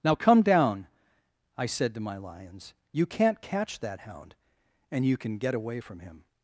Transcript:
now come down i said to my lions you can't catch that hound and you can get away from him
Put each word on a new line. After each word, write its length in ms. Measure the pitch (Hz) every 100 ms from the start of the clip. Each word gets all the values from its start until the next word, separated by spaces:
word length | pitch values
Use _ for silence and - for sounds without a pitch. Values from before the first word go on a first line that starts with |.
now 120 | 156
come 260 | 156 - 233
down 460 | 202 180 131 101 101 _ _ _ _ _ _ -
i 80 |
said 280 | 123 - 123
to 40 | 110
my 180 | 104 98
lions 560 | 95 87 92 95 - _ _
you 140 | 147
can't 360 | 165 - 220 -
catch 380 | - 196 214 -
that 220 | 107 95
hound 340 | - 80 78 _ _ _ _ _ _
and 160 | 135
you 120 | 131 127
can 200 | 113 107
get 160 | 127
away 260 | 123 110 120
from 220 | - 90
him 240 | 87 80 _ _